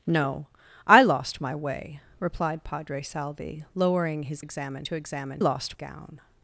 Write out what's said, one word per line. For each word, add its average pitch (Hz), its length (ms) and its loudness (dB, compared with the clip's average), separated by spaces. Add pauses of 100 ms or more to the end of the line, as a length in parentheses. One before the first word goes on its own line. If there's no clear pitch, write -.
"No, 147 400 0 (400)
I 233 160 12
lost 139 380 2
my 139 120 -4
way," 147 460 -8 (200)
replied 160 440 -4
Padre 147 400 -8
Salvi, 147 640 -8 (100)
lowering 175 480 2
his 143 180 -6
examine 139 460 -8
to 165 120 -6
examine 143 460 -6
lost - 380 0
gown. 143 480 -16 (220)